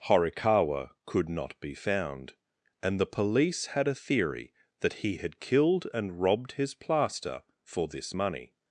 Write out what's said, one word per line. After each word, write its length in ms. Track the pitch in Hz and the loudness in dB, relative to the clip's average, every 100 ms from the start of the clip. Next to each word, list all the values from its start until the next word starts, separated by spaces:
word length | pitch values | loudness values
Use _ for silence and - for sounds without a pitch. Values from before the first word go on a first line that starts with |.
Horikawa 840 | - 98 82 - 110 107 80 69 65 _ | 6 4 4 0 4 4 4 -2 -6 _
could 240 | - 101 80 | -2 0 0
not 300 | 85 67 - | -4 -6 -10
be 140 | 73 | -12
found, 580 | 65 - 98 80 67 65 _ _ _ _ _ | -6 -2 -2 -2 -8 -14 _ _ _ _ _
and 180 | 95 95 | -2 0
the 60 | |
police 640 | 95 - 104 117 165 170 - | 0 0 2 2 2 -2 -4
had 200 | 143 139 | -2 -2
a 80 | |
theory 600 | 135 - 135 82 62 60 _ _ _ | -2 0 0 2 -2 -12 _ _ _
that 140 | 90 | -2
he 240 | - 107 90 | -2 -4 -4
had 220 | 85 - | -6 -8
killed 480 | - 131 156 185 - | 2 4 4 2 -2
and 280 | 117 101 87 | -4 -4 2
robbed 320 | 92 107 127 | 4 4 0
his 200 | - 139 | -4 -6
plaster 720 | - - 156 117 - - 64 _ _ | -6 0 2 2 -2 -8 -10 _ _
for 240 | - - 80 | -6 -4 -2
this 280 | 69 - | -4 -8
money. 400 | 92 98 69 62 _ _ | -2 -2 -4 -12 _ _